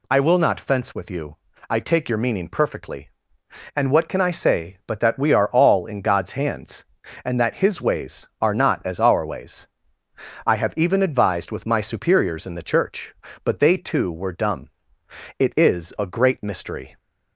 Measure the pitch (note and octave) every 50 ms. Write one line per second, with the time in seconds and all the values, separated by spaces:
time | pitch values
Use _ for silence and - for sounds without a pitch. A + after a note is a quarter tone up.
0 | _ _ C3+ C#3 C#3 D#3 F3+ F3+ E3+ B2 G2 - - - C#3 B2+ A#2+ - - G#2
1 | F2 - F#2 E2+ D#2 D2+ D2+ _ _ _ _ _ - _ A2+ A#2 A2+ - E3+ E3
2 | D3+ - A#2 G#2+ A#2 B2+ A2+ F#2+ F2 E2+ - - D3+ - - F2+ - - D2+ C#2
3 | D2 _ _ _ _ _ _ _ _ _ - - - - _ D3 C#3 C3+ C3 D#3+
4 | E3+ - - F#3+ F#3 F3+ F3 - - D#3 A2+ F2 E2 F2 G2 _ _ - A2 -
5 | - A#2 - - C#3 D#3 C3 G#2+ G2+ - - B2 C#3 B2+ G#2 F#2 F#2 - G#2+ G2+
6 | F2+ A2 G2+ G2 F#2 - - C3 C#3+ C#3 E2+ C2 - - - - - _ _ _
7 | _ - - - - B2 B2+ A#2+ A#2+ A2+ - - F3+ G#3+ F#3+ - - A#2 F#2 D#2+
8 | C#2 - - - - _ _ _ A2 G#2+ G2+ A2 C3+ B2+ F#2+ - - F#2 F2+ G2
9 | A2 A#2+ G#2+ F2 D#2+ D#2 D2 B1 B1+ - - - - _ _ _ _ _ _ _
10 | _ _ _ - - - - - - B2 A2+ G#2 A#2+ G#2+ - D#3+ D#3+ F3 F#3 G3
11 | F#3+ F3 C#3 B2 G#2+ F#2+ F2+ F2 - - A2 G#2+ - A2+ A#2 A2 G#2 - - G#2
12 | - E3 F#3 F3+ A2+ F2+ E2 D#2+ - F#2+ E2+ F2 E2+ - - E3 A#2+ - - -
13 | - - _ _ - - - - _ - G#2 - C#3+ D#3+ F#3 F3+ _ - - D3
14 | A2 F2+ E2 E2 F#2+ F#2 F2 - G#2+ G#2+ F#2 C#2 C#2+ - _ _ _ _ _ _
15 | _ _ - - - - - _ C3+ B2 - D#3 E3+ C#3 F#2 F2 E2+ - - -
16 | G2+ F2+ - A2+ B2 B2+ B2+ _ - G#2 F#2+ - - - E2+ C#2+ C2+ - - _
17 | _ _ _ _ _ _ _